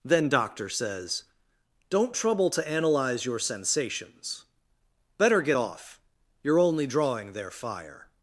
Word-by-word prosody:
Then 165 -3 +4
doctor 110 -7 0
says: 95 -2 -3 0.7
"Don't 225 +6 +2
trouble 220 -6 +2
to 160 -3 -1
analyze 145 -6 +1
your 120 -2 -3
sensations. 95 -3 -2 0.7
Better - - +6
get - - +2
off. - - -4 0.4
You're 150 +4 +4
only 160 -5 +3
drawing 125 -8 -1
their 105 -1 -8
fire." - - -11
145 Hz, 125 wpm, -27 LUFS, 110-165 Hz, 0.7 s, Better